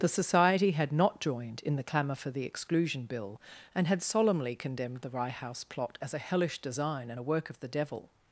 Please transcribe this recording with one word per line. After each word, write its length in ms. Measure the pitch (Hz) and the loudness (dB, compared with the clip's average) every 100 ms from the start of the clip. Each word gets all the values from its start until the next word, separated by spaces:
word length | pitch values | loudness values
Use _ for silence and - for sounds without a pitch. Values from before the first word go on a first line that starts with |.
The 60 | 170 | 2
society 640 | - 180 180 180 190 196 | 2 4 6 6 6 4
had 200 | 156 147 | 4 2
not 280 | 151 202 - | 4 4 4
joined 420 | 160 120 117 117 - | -2 -2 -6 -6 -2
in 100 | 143 | -2
the 80 | |
clamour 320 | - 151 143 135 | 0 0 0 -4
for 140 | 143 | -4
the 160 | 131 127 | -4 -6
Exclusion 580 | - - 165 165 139 | -8 0 2 2 -2
Bill, 340 | 120 120 101 107 - - - 180 | -6 -6 -6 -10 -16 -20 -6 0
and 100 | 170 | 2
had 160 | 190 | 2
solemnly 540 | - 220 220 175 123 120 | 2 4 4 4 0 -4
condemned 460 | 135 131 123 127 | -4 -2 -4 -4
the 80 | 131 | -6
Rye 180 | 123 123 | -4 -4
House 340 | 120 123 123 | -4 -8 -10
plot 360 | - - 123 - | -10 -4 -4 -4
as 140 | 135 | -6
a 40 | 151 | -6
hellish 440 | - 180 170 - | 0 2 2 -2
design 480 | 139 123 147 143 120 | -6 -2 -2 -2 -6
and 100 | 117 | -6
a 60 | |
work 260 | 123 160 - | 0 -2 -2
of 100 | - | -10
the 60 | 131 | -4
devil. 440 | 147 147 117 - _ _ | -2 -2 -4 -10 _ _